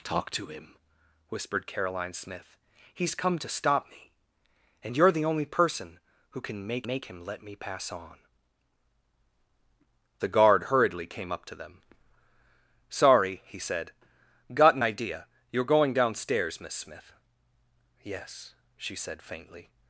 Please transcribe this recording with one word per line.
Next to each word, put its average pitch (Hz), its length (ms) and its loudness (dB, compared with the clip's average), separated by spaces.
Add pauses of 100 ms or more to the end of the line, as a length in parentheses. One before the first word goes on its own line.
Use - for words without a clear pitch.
"Talk - 280 -2
to - 160 -8
him," - 300 -14 (520)
whispered 101 380 -4
Caroline 92 460 -4
Smith. - 440 -14 (360)
"He's 175 220 -2
come 180 240 0
to - 100 -8
stop - 400 0
me, - 220 -20 (720)
and 120 140 -4
you're 180 140 8
the 156 140 0
only 156 200 0
person 143 540 0 (320)
who 131 100 -8
can 101 260 -8
make 123 200 -4
make 131 180 -6
him 87 200 -14
let 104 180 -8
me 104 120 -14
pass - 380 -10
on!" 85 260 -14 (2000)
The 101 100 -4
guard 104 360 6
hurriedly 92 420 0
came 90 240 -10
up 87 160 -6
to - 80 -14
them. 82 280 -16 (1040)
"Sorry," 104 560 4
he - 140 -16
said. 85 340 -6 (600)
"Got 151 220 8
an 127 100 0
idea 107 460 -4 (240)
you're 123 140 0
going 147 260 4
downstairs, 113 680 0
Miss 82 140 -12
Smith." - 360 -16 (920)
"Yes," - 520 -12 (240)
she - 180 -10
said 78 260 -10
faintly. 85 480 -16 (200)